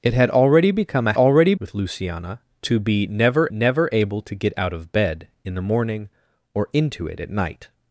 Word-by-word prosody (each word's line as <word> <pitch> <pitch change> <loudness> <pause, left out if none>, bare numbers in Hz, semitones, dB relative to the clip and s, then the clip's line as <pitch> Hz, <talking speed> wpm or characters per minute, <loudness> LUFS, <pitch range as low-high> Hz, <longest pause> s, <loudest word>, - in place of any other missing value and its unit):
It 120 - +1
had 125 0 +4
already 150 +9 +5
become 185 - -1
a 105 - +3
already 145 - +5
with - - -13
Luciana 95 +1 -7 0.2
to 115 - +1
be 105 -1 -1
never 120 +10 +2
never 125 +9 +1
able 105 -1 -1
to 105 - -12
get 105 +1 -3
out 90 -2 -3
of 80 0 -12
bed 90 -6 -1 0.2
in 95 -1 -9
the 90 - -6
morning 110 +1 -3 0.4
or 105 0 -3
into 150 -1 -1
it - - -11
at - - -9
night. - - -6
110 Hz, 195 wpm, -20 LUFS, 100-130 Hz, 0.4 s, already